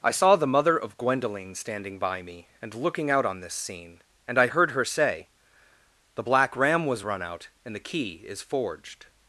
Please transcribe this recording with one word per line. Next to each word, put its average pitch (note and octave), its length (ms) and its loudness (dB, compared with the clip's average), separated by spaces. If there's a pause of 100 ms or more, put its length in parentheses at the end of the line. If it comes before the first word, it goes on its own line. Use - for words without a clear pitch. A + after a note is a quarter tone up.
I A#2+ 60 4
saw F#3+ 260 6
the D#3 120 0
mother D3 300 4
of A2 200 -6
Gwendoline A2 580 -2
standing G2 440 -8
by F#2 240 -2
me F2 240 -16 (120)
and A2 140 -10
looking D3 380 -2
out C3+ 140 2
on F#2+ 140 -2
this F2+ 140 -12
scene, E2+ 480 -10 (260)
and B2 120 2
I B2 80 6
heard D#3 240 2
her B2+ 120 0
say: A2 460 0 (880)
"The A2+ 80 -6
Black C3 320 4
Ram D3+ 320 4
was A#2 160 -2
run G2+ 200 -4
out, E2+ 280 -10 (160)
and A2 100 -10
the G#2 40 -6
key G2 460 -6
is G2 160 -10
forged." - 680 -6 (220)